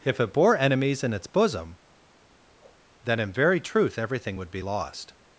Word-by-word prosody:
If - - -1
it - - 0
bore - - +6
enemies 135 0 +1
in 125 -4 -1
its 100 -4 -7
bosom, 135 - 0 1.3
then 115 -1 0
in 105 -3 -3
very 175 - +3
truth 215 - 0
everything 115 -4 -5
would 95 -3 -11
be 95 - -8
lost. 100 +2 -7
115 Hz, 165 wpm, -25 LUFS, 100-135 Hz, 1.3 s, bore